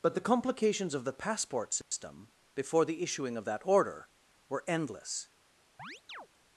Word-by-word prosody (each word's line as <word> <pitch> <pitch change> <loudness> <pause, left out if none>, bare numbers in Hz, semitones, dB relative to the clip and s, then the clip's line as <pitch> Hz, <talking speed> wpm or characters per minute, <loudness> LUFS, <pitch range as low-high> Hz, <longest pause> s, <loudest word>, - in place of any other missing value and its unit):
But 165 - +3
the 185 - -1
complications 220 - +3
of 140 - -4
the 135 - -2
passport 220 +3 -1
system, - - -3 0.3
before 160 +4 +3
the 160 +2 -4
issuing 135 -8 -2
of 110 - -7
that 105 -1 -3
order, 195 +1 +4 0.4
were - - -4
endless. 160 -4 -3
165 Hz, 135 wpm, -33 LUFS, 140-200 Hz, 0.4 s, order